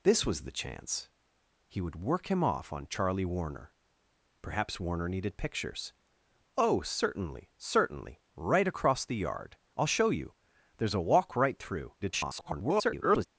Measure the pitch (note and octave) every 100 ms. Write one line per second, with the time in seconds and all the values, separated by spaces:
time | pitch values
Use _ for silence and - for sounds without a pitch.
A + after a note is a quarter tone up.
0 | F#3+ A3 - E2 - - B1+ - - -
1 | - _ _ _ _ _ _ G#2 F2 D#2+
2 | G2 F3+ - F#3+ D3 C#2 - D2 C#2+ -
3 | F#2+ F#2+ F2+ F2 D#2+ C2 - _ _ _
4 | _ _ _ _ - F#2+ - - F2 E2+
5 | F2 F#2 G2 - - - - - - _
6 | _ _ _ _ _ - A#3 A2+ - -
7 | A3 - E2+ B1 - _ - - - C#2+
8 | G1+ - _ - E2 E3 F#3+ - D3+ C3
9 | - A#2 D#2+ - - - _ - D#3 -
10 | A3+ A2 C2 _ _ _ _ - A2 G2+
11 | E2+ D#3+ - A#2+ C3+ - - E2+ C2 _
12 | G2 - C#2 - - D2+ G#2+ G#3 - C#3
13 | E3 G3 F#3